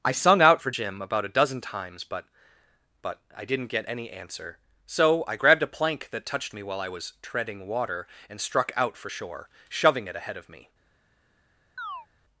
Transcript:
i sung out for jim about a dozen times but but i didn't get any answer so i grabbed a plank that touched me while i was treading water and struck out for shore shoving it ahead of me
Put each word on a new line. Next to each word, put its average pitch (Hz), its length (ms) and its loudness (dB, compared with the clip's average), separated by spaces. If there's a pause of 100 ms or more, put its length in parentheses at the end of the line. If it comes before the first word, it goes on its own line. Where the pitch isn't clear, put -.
i - 80 2
sung 185 300 6
out 160 200 8
for 131 100 -2
jim 101 320 -4
about 101 240 -2
a 98 100 -10
dozen 131 240 4
times 92 460 -10
but 92 200 -8 (760)
but 90 200 -6 (140)
i 104 100 -10
didn't 131 220 -2
get 110 220 -4
any 117 220 -8
answer 87 480 -14 (280)
so 160 400 2
i 110 80 -4
grabbed 147 260 6
a 143 60 0
plank 156 440 -4
that 113 140 -8
touched - 280 -6
me 104 100 -10
while 98 160 -6
i 95 80 -4
was 90 340 -10
treading 107 460 -8
water 101 400 -4 (220)
and 104 100 -14
struck - 380 0
out 123 180 0
for - 160 -12
shore 85 400 -10 (220)
shoving 127 360 4
it 87 80 -10
ahead 95 220 -8
of 82 140 -16
me 73 180 -20 (1700)